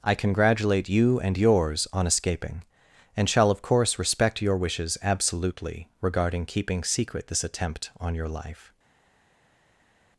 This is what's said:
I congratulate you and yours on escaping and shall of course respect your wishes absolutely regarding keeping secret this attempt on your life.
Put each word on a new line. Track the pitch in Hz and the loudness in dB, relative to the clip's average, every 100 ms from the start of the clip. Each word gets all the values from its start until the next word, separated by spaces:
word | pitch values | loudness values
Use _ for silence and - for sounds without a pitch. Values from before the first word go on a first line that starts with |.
I | 104 | 0
congratulate | 101 107 98 107 113 107 98 92 | 0 0 4 4 4 2 2 2
you | 101 120 127 | 4 4 2
and | 98 92 | 0 4
yours | 110 101 78 76 - | 4 4 2 -4 -4
on | 95 87 | 0 0
escaping | - 92 82 - 80 - _ _ _ _ | 0 0 -4 -6 -12 -16 _ _ _ _
and | - 101 | -2 2
shall | 123 104 | 4 4
of | 98 | 2
course | - 123 117 - | 2 2 2 -2
respect | 90 - 113 - | -4 0 0 0
your | 104 95 | 0 0
wishes | 87 - 82 - | -2 -4 -6 -4
absolutely | 101 95 - 87 90 - 80 82 - _ | -2 0 -2 -2 -4 -4 -10 -10 -18 _
regarding | 92 87 87 87 | -2 0 0 -2
keeping | 85 104 98 92 | -4 -4 -2 -4
secret | - - 117 - - | -2 -4 -4 -6 -6
this | - | -6
attempt | - - 87 80 - - | -6 -4 -6 -6 -12 -8
on | 87 | -6
your | 82 80 | -4 -6
life. | 78 76 78 - _ _ _ _ _ _ _ _ _ _ _ _ _ _ | -8 -12 -16 -20 _ _ _ _ _ _ _ _ _ _ _ _ _ _